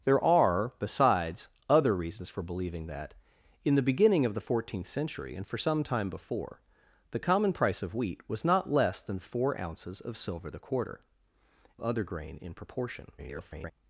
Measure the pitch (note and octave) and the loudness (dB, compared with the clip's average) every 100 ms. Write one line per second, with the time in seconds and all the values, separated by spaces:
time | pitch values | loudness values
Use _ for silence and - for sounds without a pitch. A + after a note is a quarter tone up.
0 | - C3+ D#3 F3 A2 F2 A#2 _ G#2 - | 4 4 6 6 6 4 0 _ -6 4
1 | C3 F#2+ E2 F2 - _ - D#3 C3+ F#2+ | 6 6 0 -6 -14 _ 4 6 6 2
2 | E2 F#2 F2+ - F2 F2+ F2+ E2 D#2+ C#2+ | -2 -6 -10 -8 -6 -4 -4 -4 -6 -8
3 | D2 - _ _ _ _ - C#3 B2+ C3 | -10 -14 _ _ _ _ 2 4 4 4
4 | G#3+ F3+ B2 G#2+ - A#2+ - F#2+ F2 C#3+ | 6 6 2 0 -2 -2 0 -6 -4 -4
5 | D3+ - C2 D#2 F#2+ - E3 D#3 D3 A#2+ | -4 -6 -8 -8 -6 -4 0 0 0 -2
6 | G2 E2+ - G#2+ D2+ - _ _ _ _ | -2 -6 -6 -6 -6 -12 _ _ _ _
7 | _ A#2 - F#3+ G#3 - A2 F2+ F#2 A2 | _ -4 0 2 2 2 0 0 -4 -2
8 | G#2+ - - G#2+ E3 F#3 - C#3+ G2+ G2 | -4 -4 -8 -2 2 2 2 2 2 0
9 | - F#2+ - A#2+ C3 - F2 E2 - F#2+ | -6 -8 -6 -2 -2 -2 -6 -8 -10 -10
10 | - A2 - E2+ E2+ - - C3 A2 - | -10 -8 -6 -6 -8 -12 -4 -4 -4 -10
11 | _ _ _ _ _ _ _ - A#2 A#2 | _ _ _ _ _ _ _ -6 -2 -2
12 | F#2+ E2+ D2+ D#2 F2 E2+ G2+ - B2 - | -2 -6 -8 -10 -12 -12 -10 -6 -6 -8
13 | - - - C#2+ - - E2+ _ | -14 -14 -12 -12 -12 -12 -12 _